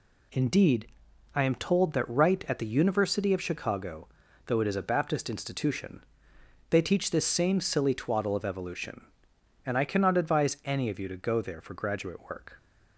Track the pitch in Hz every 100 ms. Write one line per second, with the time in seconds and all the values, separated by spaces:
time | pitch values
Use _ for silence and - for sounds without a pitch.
0 | _ _ _ 131 127 190 185 117 - -
1 | - - - 143 135 127 - 180 180 135
2 | - 120 160 185 - 131 110 120 185 190
3 | 190 - 196 185 - 156 120 98 95 80
4 | - _ _ _ - 117 104 98 92 123
5 | - 147 - 107 - - 151 - - -
6 | - _ - - - _ - 165 165 196
7 | - 165 - - 180 190 - 156 139 127
8 | - 110 101 101 98 92 90 87 - -
9 | - _ _ _ _ _ - 123 147 196
10 | 190 180 160 156 143 - 139 139 120 98
11 | 95 92 117 113 95 80 - 92 104 101
12 | 95 80 - - - - _ _ _